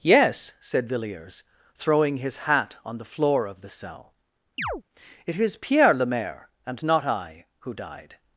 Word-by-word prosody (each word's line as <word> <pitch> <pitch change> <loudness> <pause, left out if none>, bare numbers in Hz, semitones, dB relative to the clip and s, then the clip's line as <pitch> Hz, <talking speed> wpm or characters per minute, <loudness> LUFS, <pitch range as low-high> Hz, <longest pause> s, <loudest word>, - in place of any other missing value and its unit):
'Yes,' - - +6
said 120 -2 -2
Villiers, 105 -9 -5 0.3
throwing 150 -2 +2
his 135 +2 -3
hat 145 -2 +3
on 115 +1 -9
the 115 - -13
floor 145 +4 +1
of 100 -2 -13
the 100 - -16
cell, - - -7 1.1
'it 170 +1 -5
is 225 -2 +1
Pierre 285 - +6
Lemaire, 125 -3 -3 0.2
and 125 +4 -8
not 160 -2 +2
I, 85 - -5
who - - -10
died. - - -14
130 Hz, 150 wpm, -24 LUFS, 110-155 Hz, 1.1 s, Yes